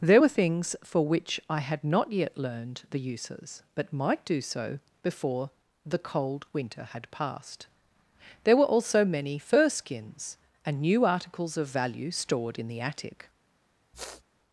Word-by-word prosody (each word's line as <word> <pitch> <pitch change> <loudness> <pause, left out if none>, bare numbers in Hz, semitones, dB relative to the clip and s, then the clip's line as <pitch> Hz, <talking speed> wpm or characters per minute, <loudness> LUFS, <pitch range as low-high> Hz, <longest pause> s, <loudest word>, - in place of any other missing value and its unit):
There 200 +8 +11
were 300 - +8
things 175 -7 +1
for 165 -4 +1
which 165 +2 0
I 155 -1 0
had 150 +2 -4
not 165 +6 +2
yet 180 -8 -1
learned 125 -1 -7
the 140 -2 -4
uses, 125 -3 -9
but - - -4
might 145 - 0
do 165 -7 0
so 120 +2 -5 0.2
before 135 -6 -3 0.3
the 175 +2 -1
cold 140 -4 -4
winter 140 -8 -6
had - - -12
passed. - - -7 0.8
There 230 +2 +9
were 285 +1 +6
also 230 -2 +5
many 145 -5 -2
fur 295 - +6
skins, 115 - -7 0.3
and 145 -2 -2
new 200 +11 +5
articles 175 -4 0
of 155 -2 -1
value 130 +3 -3
stored 115 -8 -2
in 115 - -7
the 115 0 -8
attic. 145 +4 -7
150 Hz, 155 wpm, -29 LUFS, 135-180 Hz, 0.8 s, There